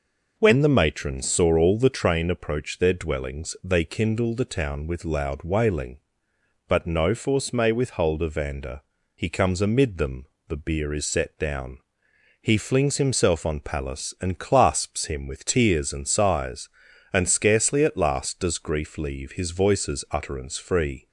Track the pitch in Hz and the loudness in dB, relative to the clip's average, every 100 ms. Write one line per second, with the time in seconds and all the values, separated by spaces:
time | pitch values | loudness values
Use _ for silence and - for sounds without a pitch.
0 | _ _ _ _ 214 127 151 123 78 - | _ _ _ _ 6 8 6 6 4 0
1 | 76 67 - - 85 82 85 107 131 - | -8 -6 -4 2 4 6 4 4 2 2
2 | 98 82 85 87 - 76 - - 90 90 | 2 2 0 -2 -4 -6 -6 0 2 2
3 | 80 67 65 71 - - 92 87 80 - | -4 -4 -6 -8 -10 -12 0 0 0 -2
4 | 110 110 117 117 127 - 73 71 78 85 | -2 0 -2 -2 -6 -4 -4 -4 -6 -6
5 | 85 73 69 69 82 101 117 82 62 64 | -4 -2 -4 -6 -4 0 0 -2 -6 -14
6 | _ _ _ _ _ _ _ 87 87 82 | _ _ _ _ _ _ _ 0 0 0
7 | 82 117 - 135 - 123 113 113 127 - | 0 0 -2 -2 -2 0 0 0 -2 0
8 | 82 78 82 78 71 69 67 67 _ _ | 0 0 -2 -4 -6 -6 -10 -12 _ _
9 | _ _ 92 - 95 90 101 120 135 87 | _ _ -6 0 0 2 2 2 2 0
10 | 71 65 65 _ _ 76 82 78 73 76 | -4 -6 -14 _ _ -8 -4 -4 -2 -4
11 | - 87 78 _ 78 67 65 64 _ _ | -4 -2 -4 _ -6 -4 -8 -14 _ _
12 | _ _ _ _ - 107 - 131 143 - | _ _ _ _ 0 0 2 2 2 2
13 | 135 - 104 85 82 73 - 73 67 67 | 0 4 2 2 0 -4 -6 -6 -6 -8
14 | - - 92 87 - 135 98 - - - | -12 -6 -6 -6 2 4 4 2 -6 -8
15 | - 73 69 67 - 131 113 80 71 69 | -6 -6 -8 -8 -2 2 4 2 -2 -8
16 | 69 - 101 80 65 58 - _ - - | -4 0 2 2 -2 -10 -16 _ -20 -20
17 | _ 98 90 - 104 110 - 143 151 - | _ -2 0 2 4 4 2 2 0 2
18 | 78 67 - - 90 - - 76 76 - | 0 0 -6 -4 -4 -4 -4 -4 -4 -8
19 | 76 67 67 - 85 85 98 101 - 69 | -8 -6 -10 -8 -8 2 2 2 -2 -8
20 | - 73 - 67 65 - - 90 73 65 | -4 -6 -4 -10 -8 -12 -2 0 0 -6
21 | _ | _